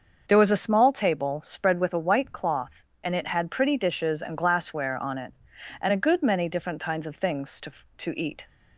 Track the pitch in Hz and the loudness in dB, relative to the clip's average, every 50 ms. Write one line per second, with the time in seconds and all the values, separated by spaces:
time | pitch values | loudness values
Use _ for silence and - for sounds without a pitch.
0 | _ _ _ _ _ - 202 208 214 190 208 196 - - 214 214 240 269 269 - | _ _ _ _ _ 4 6 6 6 6 6 2 2 2 6 6 6 6 6 4
1 | 214 185 156 139 139 139 139 151 - - - - - 190 180 175 180 175 175 170 | 0 0 0 0 -2 -4 -4 -6 -8 -12 -12 0 2 2 2 2 0 0 0 -2
2 | 160 170 202 254 269 - - - - 170 151 135 120 - _ - _ _ _ _ | 2 2 2 2 0 -4 -10 -4 -2 0 0 -2 -4 -6 _ -20 _ _ _ _
3 | - 180 175 180 - - - 170 170 170 - - 269 277 294 247 202 180 - - | -6 -4 -4 -4 -4 -2 -2 -2 -2 -2 -2 0 0 0 2 0 0 -2 -2 0
4 | 165 160 156 147 - - 160 151 165 175 175 175 - - - 156 139 135 131 - | -2 -2 -2 -2 -4 -8 -6 -2 2 2 2 2 0 -2 -2 -2 -4 -4 -4 -4
5 | - 139 135 131 127 - - _ - - - - - - - - - 190 202 190 | -4 -6 -6 -6 -8 -10 -14 _ -20 -20 -20 -18 -18 -16 -12 -6 -2 -2 0 2
6 | - 302 349 349 311 233 202 180 175 165 160 175 - 175 160 147 - 165 160 160 | 2 2 2 4 2 2 2 2 0 -2 -2 -4 -4 -4 -6 -6 -6 -6 -6 -6
7 | 151 160 147 - - 180 151 139 139 - - - - 151 - - - _ _ - | -6 -8 -6 -4 -2 -2 -2 -4 -4 -4 -6 -6 -6 -12 -16 -18 -20 _ _ -8
8 | - 175 - - 160 147 - - - _ _ _ _ _ _ | -8 -6 -4 -4 -6 -6 -6 -10 -20 _ _ _ _ _ _